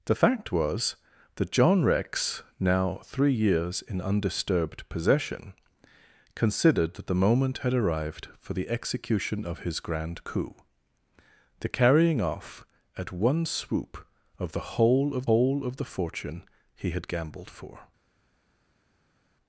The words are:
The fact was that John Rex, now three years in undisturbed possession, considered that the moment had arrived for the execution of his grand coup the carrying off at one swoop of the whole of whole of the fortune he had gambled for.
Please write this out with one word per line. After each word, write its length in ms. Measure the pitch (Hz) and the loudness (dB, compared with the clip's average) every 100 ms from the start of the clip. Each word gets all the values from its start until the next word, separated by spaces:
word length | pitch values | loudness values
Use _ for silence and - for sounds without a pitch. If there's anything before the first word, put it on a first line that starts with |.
The 100 | - | 0
fact 360 | 107 185 254 - | 2 4 2 -2
was 440 | 87 76 92 - - _ _ _ | 0 0 -2 -4 -8 _ _ _
that 160 | - 90 | -6 -2
John 320 | - 139 190 | 4 4 6
Rex, 600 | 120 76 - - - - - _ | 4 2 0 -6 -6 -8 -14 _
now 380 | 92 92 92 92 | 2 4 2 -4
three 300 | - 127 143 | -8 0 2
years 480 | 120 107 85 87 90 | 4 4 4 0 -6
in 200 | - 92 | -6 -4
undisturbed 880 | 90 104 95 - - 90 80 - - | 0 0 0 -4 0 0 0 -6 -8
possession, 640 | 85 87 147 - - - - _ _ _ _ _ _ _ | -2 2 2 0 -10 -12 -20 _ _ _ _ _ _ _
considered 600 | - 110 - 165 104 82 | 0 0 4 4 4 0
that 120 | - - | -4 -2
the 80 | |
moment 440 | 92 98 123 135 131 | 2 4 4 0 -2
had 140 | 127 | -2
arrived 560 | 127 98 80 78 - - - | 2 2 0 -4 -8 -18 -20
for 140 | - | -8
the 160 | 90 82 | -6 -4
execution 760 | 117 - 123 - 107 - 104 | -4 -4 -8 0 -2 0 -6
of 140 | 87 82 | -6 -6
his 200 | 87 80 | -4 -6
grand 440 | - 80 80 85 | -4 -4 -4 -8
coup 320 | - - 80 - _ _ _ _ _ _ _ _ _ _ | -4 -4 -4 -8 _ _ _ _ _ _ _ _ _ _
the 80 | - | -8
carrying 500 | - 127 151 170 147 | 2 4 6 4 2
off 460 | 85 90 - - - _ _ - | 0 -2 -10 -18 -20 _ _ -10
at 140 | 92 | -8
one 340 | 90 113 160 | 0 2 2
swoop 640 | 165 - - 101 - - - _ _ _ | -2 -6 -2 -4 -4 -14 -20 _ _ _
of 140 | 87 | -6
the 240 | - - | -6 -6
whole 400 | - 117 131 143 | 2 4 4 2
of 120 | 135 | -2
whole 400 | 131 113 131 139 | 2 4 4 0
of 120 | 127 131 | -4 -6
the 80 | |
fortune 600 | 120 - 85 - 76 85 - _ _ | -8 -4 -4 -4 -8 -10 -14 _ _
he 160 | _ 87 | _ -4
had 160 | 85 - | -4 -4
gambled 420 | 85 80 - - | -6 -6 -10 -16
for. 380 | - - - - _ _ _ _ _ _ _ _ _ _ _ _ _ _ _ | -14 -16 -16 -20 _ _ _ _ _ _ _ _ _ _ _ _ _ _ _